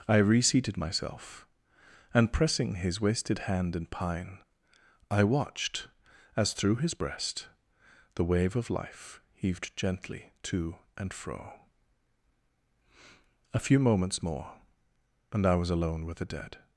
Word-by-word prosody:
I 110 -1 +7
reseated 110 +1 +6
myself, 85 +2 -5 0.7
and 115 -2 +6
pressing 155 - +2
his 90 +1 -2
wasted 110 0 +1
hand 90 -2 -2
in 85 -1 -4
pine, 90 +3 -6 0.7
I 105 0 +5
watched, 135 +8 0 0.5
"As - - +3
through 100 +3 +2
his 165 +5 0
breast, - - -4 0.7
the 90 - +1
wave 90 +1 +2
of 120 -1 -1
life - - -7
Heaved 90 -2 -4
gently 95 -1 -5
to 85 -2 -4 0.2
and 100 -3 -7
fro." - - -11 1.9
A - - +2
few 135 - +6
moments 95 -8 +3
more, 80 -6 -6 0.7
and 100 -3 +1
I 90 - +6
was 90 0 +1
alone 80 -2 -1
with 85 - -9
the - - -5
dead. - - -10
95 Hz, 130 wpm, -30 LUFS, 90-110 Hz, 1.9 s, I